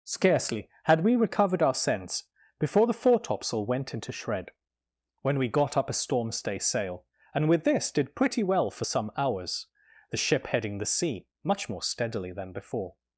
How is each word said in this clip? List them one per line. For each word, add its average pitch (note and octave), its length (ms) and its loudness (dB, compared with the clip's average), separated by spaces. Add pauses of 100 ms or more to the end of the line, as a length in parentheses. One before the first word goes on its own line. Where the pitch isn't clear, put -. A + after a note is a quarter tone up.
Scarcely - 640 0 (160)
had D#3+ 180 6
we A#3 120 4
recovered G3 460 2
our D#3+ 120 4
sense, G2 500 -2 (360)
before G3+ 280 4
the B3 60 0
foretopsail A#2 720 2
went B2+ 280 -2
into A2+ 180 -8
shred, G2+ 400 -4 (720)
when C#3 160 0
we C3 100 2
got C#3+ 300 2
up C3+ 120 0
a B2+ 40 -4
storm A#2 380 -2
stay G2+ 280 -4
sail F#2+ 460 -4 (280)
and D3+ 140 2
with D#3+ 160 4
this C#4+ 280 2
did C#3 240 0
pretty B3+ 280 2
well F3+ 260 2
for - 160 -6
some A2 340 -2
hours, G#2+ 500 -4 (440)
the - 60 -4
ship - 300 0
heading G#2+ 300 -2
the G2+ 80 -4
sea A#2+ 420 -4 (160)
much F3 260 -2
more F2+ 140 -6
steadily A2+ 480 -4
than F#2 220 -10
before. G2 420 -6 (240)